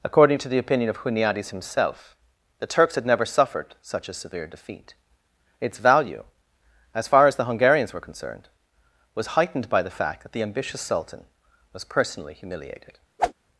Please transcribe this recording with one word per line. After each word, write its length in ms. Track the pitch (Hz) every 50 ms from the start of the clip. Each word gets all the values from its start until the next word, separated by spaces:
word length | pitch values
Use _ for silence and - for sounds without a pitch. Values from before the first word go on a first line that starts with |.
| -
According 360 | - - 156 147 143 143 135
to 100 | - 135
the 80 | 127
opinion 320 | 127 120 - 147 123 120 110
of 100 | 104 -
Huniades 520 | - 131 113 110 110 107 101 101 101 -
himself 640 | - 95 - - - - 107 73 - - - - _ _ _ _ _ _ _ _ _ _
the 60 | -
Turks 300 | - - - 165 160 -
had 100 | 135 113
never 200 | 123 120 113 117
suffered 500 | - - - 139 - - 80 73 _ - _
such 280 | _ - - 90 - -
a 40 | 92
severe 320 | - - - - 87 78
defeat. 480 | 82 90 - _ - 104 - _ - - _ _ _ _ _ _ _ _ _ _ _ _ _
Its 180 | 123 120 -
value 460 | - 104 123 131 151 147 98 67 52 50 - _ _ _ _ _ _ _ _ _ _ _ _ _
as 120 | 113 113
far 200 | - - 135 143
as 80 | 143 135
the 100 | - 120
Hungarians 480 | 123 117 107 127 127 151 151 120 - -
were 140 | 85 -
concerned 400 | - - - - 62 53 - _ _ _ _ _ _ _ _ _ _ _ _ _ _ _
was 220 | 113 107 - -
heightened 340 | 160 170 175 - 143 110 -
by 140 | 110 98 87
the 120 | 95 -
fact 280 | - 190 156 80 - -
that 80 | -
the 100 | - 117
ambitious 400 | 110 104 104 131 123 - - 127
Sultan 440 | - - 110 85 80 - - - 50 _ _ _ _ _ _ _ _ _
was 140 | _ 92 -
personally 480 | _ - 139 120 - - 101 80 73 76
humiliated. 640 | - - 92 90 80 71 67 - - - - _ _ _ _ _ _ - - - _ _ _ _